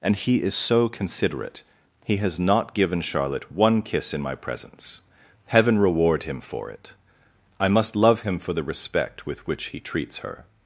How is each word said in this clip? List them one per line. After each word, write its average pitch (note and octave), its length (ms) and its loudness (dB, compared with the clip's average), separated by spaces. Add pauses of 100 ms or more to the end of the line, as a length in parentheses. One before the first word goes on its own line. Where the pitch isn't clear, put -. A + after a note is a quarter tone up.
And G#2 140 2
he B2 220 2
is F#2+ 180 0
so A#2 340 2
considerate: D#2 720 -2 (400)
he G#2 140 0
has F#2+ 220 -2
not F#2+ 340 2
given F2+ 280 2
Charlotte C#2 500 -4
one G#2+ 300 4
kiss - 320 -2
in D2 80 -4
my C2+ 140 -4
presence. - 680 -10 (440)
Heaven A2+ 320 4
reward E2 460 2
him C2+ 180 -8
for G#1+ 280 -10
it! - 240 -18 (680)
I G2 80 2
must G#2+ 280 2
love A2 260 4
him F#2 180 -4
for F2+ 140 -6
the D#2+ 100 -2
respect - 600 -4
with - 200 -10
which D2+ 200 -6
he - 140 -12
treats - 380 -6
her. - 280 -12 (200)